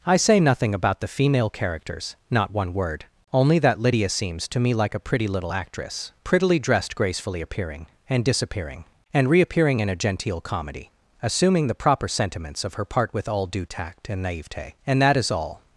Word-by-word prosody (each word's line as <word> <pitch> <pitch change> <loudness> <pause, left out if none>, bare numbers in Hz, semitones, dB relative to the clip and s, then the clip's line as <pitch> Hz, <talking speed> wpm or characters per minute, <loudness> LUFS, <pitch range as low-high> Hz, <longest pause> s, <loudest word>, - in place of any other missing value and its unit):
I 185 +1 +5
say 210 +4 +7
nothing 130 - +3
about 95 0 0
the - - -5
female 135 -6 +2
characters 85 -6 -6 0.2
not 100 0 +2
one 100 -4 -3
word; 85 -6 -4 0.3
only 140 +6 +5
that 145 -8 +4
Lydia 115 -4 +2
seems 90 -3 -3
to 125 - -3
me 125 0 +3
like 105 -2 0
a 105 - -8
pretty 115 -6 0
little 95 -3 -4
actress, 95 -2 -7
prettily 185 -1 +4
dressed 120 - 0
gracefully 90 -1 -3
appearing 80 -3 -8 0.2
and 125 -3 +1
disappearing, - - -2 0.3
and 135 -3 +3
reappearing 160 -6 +4
in 100 - -1
a 95 - -2
genteel 95 +2 -2
comedy, - - -8 0.3
assuming 180 -6 +3
the 110 - -1
proper - - +2
sentiments 75 -3 -3
of - - -7
her - - -4
part - - -1
with - - -5
all 100 -3 -1
due 90 0 -6
tact 90 -1 -11
and 95 -3 -5
naivete, 85 -5 -8
and 135 0 +3
that 140 +1 +7
is 120 -7 +1
all. - - -5
105 Hz, 190 wpm, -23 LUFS, 95-135 Hz, 0.3 s, say